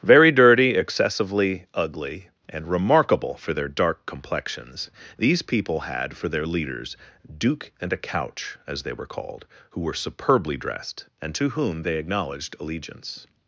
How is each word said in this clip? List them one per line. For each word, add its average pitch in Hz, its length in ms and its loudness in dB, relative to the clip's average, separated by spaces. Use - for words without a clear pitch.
Very 156 280 10
dirty, 127 400 8
excessively 98 1040 0
ugly, 78 540 -6
and 80 180 -8
remarkable 90 680 2
for - 180 -8
their 73 140 -2
dark 82 400 -2
complexions, 69 800 -10
these 170 260 0
people 82 380 -2
had 67 360 -6
for - 100 -6
their 78 200 -2
leaders 69 500 -6
duke 131 420 -2
and 92 140 -4
a 92 40 -4
couch, - 680 -8
as 71 160 -8
they 64 120 -8
were - 120 -10
called, - 420 -12
who - 100 -8
were 80 120 -4
superbly 80 640 -2
dressed, - 520 -10
and 78 140 -8
to 143 140 -2
whom 95 340 -4
they 82 140 -2
acknowledged 78 640 -6
allegiance. - 640 -12